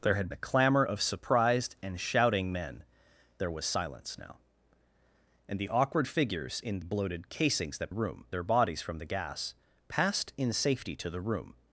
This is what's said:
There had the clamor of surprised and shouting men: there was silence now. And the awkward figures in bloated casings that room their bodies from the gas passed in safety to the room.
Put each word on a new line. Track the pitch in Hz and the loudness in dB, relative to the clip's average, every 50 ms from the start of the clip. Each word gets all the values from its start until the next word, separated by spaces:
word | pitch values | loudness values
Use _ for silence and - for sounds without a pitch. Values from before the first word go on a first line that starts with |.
There | - 107 98 | 4 4 2
had | 101 95 87 | 2 0 -2
the | - | -4
clamor | - - - - 131 131 135 135 139 | -8 -6 2 4 6 6 6 6 6
of | 135 - 104 101 | 4 2 0 -2
surprised | - - 104 - - - 135 120 113 120 120 127 123 - - _ | 0 -2 -2 -4 0 2 4 6 6 6 4 2 0 -4 -10 _
and | - 95 90 90 | -8 -6 -6 -4
shouting | - - - 120 120 120 110 95 92 92 | -4 2 4 6 6 6 4 2 0 0
men: | 92 90 82 71 60 58 - _ _ _ _ _ _ _ _ _ _ | -2 -4 -4 -6 -10 -14 -18 _ _ _ _ _ _ _ _ _ _
there | _ 95 87 | _ -4 -2
was | 82 78 - | -2 -4 -4
silence | - - 95 87 78 65 - - - - | -2 0 0 -2 -2 -6 -10 -12 -14 -12
now. | - - - - - _ _ _ _ _ _ _ _ _ _ _ _ _ _ _ _ _ _ _ _ _ | -12 -14 -16 -18 -20 _ _ _ _ _ _ _ _ _ _ _ _ _ _ _ _ _ _ _ _ _
And | - 101 95 | -6 -2 -2
the | 101 - | -2 0
awkward | - 120 135 135 - 165 131 | 2 2 2 4 2 0 0
figures | - - 165 147 107 95 80 69 64 - - | 2 2 0 0 2 0 -4 -4 -6 -8 -6
in | - 120 104 92 | -4 -4 -4 -4
bloated | 82 87 107 101 98 92 87 85 - _ | -4 -4 -2 -2 0 -2 -2 -6 -8 _
casings | - - 160 147 - - 87 73 - | -4 0 0 0 2 0 -2 -4 -4
that | - 80 - | -6 -6 -6
room | 90 107 113 90 53 50 - _ | -2 -4 -2 -4 -4 -8 -10 _
their | - 90 | -6 -4
bodies | 87 92 113 123 117 92 78 - | 0 2 4 4 4 2 0 -6
from | - - 85 80 | -6 -6 -6 -8
the | 80 | -6
gas | 78 95 95 87 73 - - - - - _ _ _ _ _ _ | -4 -4 -4 -4 -6 -8 -8 -10 -10 -12 _ _ _ _ _ _
passed | _ - - 170 196 202 - - - _ | _ -2 0 0 2 0 -2 -6 -6 _
in | - 135 120 | -2 0 0
safety | 107 - - 143 135 - - - 76 | 0 2 2 2 0 0 -2 -8 -8
to | - - 87 | -4 -6 -6
the | 78 90 | -4 -4
room. | 90 113 110 85 - - - _ _ _ | -2 -2 -2 -2 -4 -8 -18 _ _ _